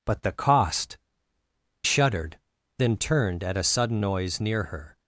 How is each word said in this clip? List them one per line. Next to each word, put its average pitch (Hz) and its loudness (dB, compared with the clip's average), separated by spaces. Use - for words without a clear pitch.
But - -4
the 98 0
cost! - 2
Shuddered, 98 0
then 117 2
turned 104 0
at 92 -4
a 92 0
sudden 117 0
noise 92 -2
near 107 0
her. 76 -12